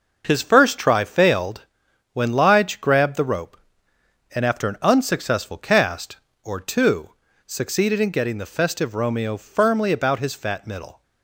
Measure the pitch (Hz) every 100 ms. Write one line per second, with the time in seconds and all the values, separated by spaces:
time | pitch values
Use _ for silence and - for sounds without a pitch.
0 | _ _ - 143 - - 254 - - 110
1 | 104 - 185 107 90 110 _ _ _ _
2 | _ 123 120 120 165 208 196 - 139 139
3 | 143 139 131 95 82 _ _ _ _ _
4 | _ _ _ 123 120 - 107 98 170 262
5 | - 160 - 110 - 87 - 208 104 85
6 | - - _ _ - 95 - - 247 92
7 | - _ _ _ _ - 127 - 208 208
8 | 214 147 120 107 98 - 170 - 143 104
9 | 120 117 110 107 - - 220 220 208 165
10 | 135 135 139 - 107 101 107 95 76 -
11 | _ _